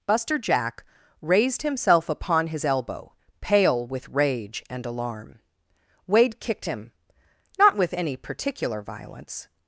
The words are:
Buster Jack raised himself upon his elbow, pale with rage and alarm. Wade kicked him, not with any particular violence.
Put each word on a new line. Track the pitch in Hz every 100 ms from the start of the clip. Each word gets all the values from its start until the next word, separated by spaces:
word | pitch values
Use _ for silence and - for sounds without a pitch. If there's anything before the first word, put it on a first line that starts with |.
Buster | - 233 - 302
Jack | 202 131 117 - _ _ _ _
raised | 156 190 254 254
himself | 302 277 - 170 -
upon | - - 160 160
his | 156
elbow, | 147 135 120 90 - _ _ _
pale | - 208 185 123
with | 123 131 -
rage | 127 143 127 101 - _
and | 123
alarm. | 120 120 120 107 - - _ _ _ _ _ _ -
Wade | 208 240 -
kicked | - -
him, | 180 117 110 _ _ _ _ _ _ -
not | 403 208
with | 175
any | - 165 127
particular | - 135 277 - 131 107
violence. | 104 107 107 120 - - - _